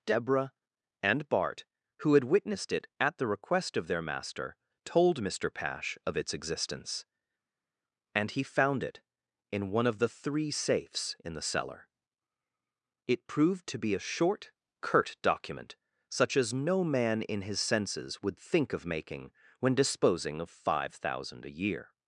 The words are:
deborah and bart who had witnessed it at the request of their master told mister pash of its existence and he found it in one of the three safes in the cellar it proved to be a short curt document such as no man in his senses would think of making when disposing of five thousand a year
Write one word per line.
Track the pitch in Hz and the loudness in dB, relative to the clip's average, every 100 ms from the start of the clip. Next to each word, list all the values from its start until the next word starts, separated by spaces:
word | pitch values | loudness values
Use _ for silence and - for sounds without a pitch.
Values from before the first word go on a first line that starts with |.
deborah | - 110 117 135 135 _ _ _ _ _ | 0 0 2 2 0 _ _ _ _ _
and | 98 127 156 | 2 2 2
bart | 107 80 - - _ _ _ | 2 2 -4 -18 _ _ _
who | 156 | 6
had | 143 | 6
witnessed | 123 196 202 196 - | 6 0 0 -6 -2
it | 85 - _ | -4 -4 _
at | 139 - | 0 0
the | 123 | -2
request | 101 - 185 - 117 | -2 0 -2 0 -4
of | 82 | -2
their | 85 | -2
master | 80 67 - - 67 - _ _ - | -2 -6 -8 -8 -10 -10 _ _ 0
told | 170 180 151 | 4 4 2
mister | 95 - 78 | -4 -2 -4
pash | - 76 67 - - - | -4 -6 -6 -8 -6 -4
of | 78 | -4
its | 71 | -4
existence | 76 78 80 - 67 - - - _ _ _ _ _ _ _ _ _ _ | -6 -6 -4 -4 -8 -8 -12 -12 _ _ _ _ _ _ _ _ _ _
and | 107 104 | -2 -2
he | 135 | -4
found | 135 - 139 135 | -2 2 2 2
it | 73 - _ _ _ _ _ | -4 -8 _ _ _ _ _
in | 104 98 | -4 0
one | 107 120 | 2 2
of | 107 | 2
the | 117 | -2
three | - 151 147 151 | -2 -4 -2 -4
safes | - - 104 71 - - - | -4 0 0 0 -8 -8 -10
in | 82 | -10
the | 78 | -8
cellar | - 73 67 62 - _ _ _ _ _ _ _ _ _ _ _ - | -4 -4 -4 -12 -18 _ _ _ _ _ _ _ _ _ _ _ -2
it | 123 - | -2 -2
proved | 147 160 190 - | 2 2 2 -8
to | 113 | -4
be | 110 | -2
a | 92 | -2
short | - - 170 208 - _ _ _ | -4 0 0 0 -10 _ _ _
curt | - 151 - - | 2 2 2 0
document | 98 78 - 69 58 - _ _ _ | 2 2 -2 -12 -12 -20 _ _ _
such | - 127 143 | 0 2 4
as | 113 | 0
no | 127 147 190 | 0 0 0
man | 175 135 117 110 | 2 2 2 0
in | - 104 | -2 -4
his | 98 98 | -4 -4
senses | - 110 98 - 67 - | 0 0 0 -6 -8 -4
would | 101 85 | -4 -4
think | - 180 131 | 0 2 2
of | 82 | -2
making | 85 80 - 71 65 _ - _ | -2 -6 -6 -12 -12 _ -20 _
when | 127 | 2
disposing | 131 135 - 131 85 78 76 | 4 2 4 4 4 -2 -6
of | 85 | -8
five | - - 78 69 | -4 0 0 -2
thousand | - 78 65 65 64 | -6 -6 -4 -8 -12
a | 67 | -14
year | 73 101 78 - _ | -4 -2 -2 -8 _